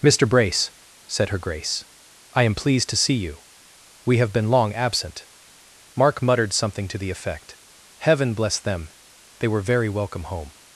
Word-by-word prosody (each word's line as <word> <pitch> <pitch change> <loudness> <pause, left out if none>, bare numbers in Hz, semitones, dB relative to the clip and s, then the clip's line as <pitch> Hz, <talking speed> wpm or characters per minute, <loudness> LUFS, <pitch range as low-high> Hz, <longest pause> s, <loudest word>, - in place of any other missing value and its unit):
"Mister 145 -1 +7
Brace," 110 -6 +3 0.3
said 105 -2 -1
her 100 - -3
grace, 85 -4 -4 0.5
"I 125 - +4
am 115 -4 +3
pleased 130 +2 +1
to - - -2
see 140 - +4
you. 85 - -5 0.6
We 125 0 +3
have 120 -3 +2
been 110 -2 0
long 120 -4 +4
absent." 120 +2 -2 0.7
Mark 135 +1 +3
muttered 120 -5 +2
something 100 -2 -1
to 95 - -7
the 95 -1 -6
effect: - - -9 0.4
"Heaven 140 -6 +3
bless 110 -3 0
them, 85 -6 -6 0.5
they - - 0
were 110 -1 0
very 120 +2 +1
welcome 100 -3 -5
home." 80 -5 -10
110 Hz, 165 wpm, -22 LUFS, 95-125 Hz, 0.7 s, Mister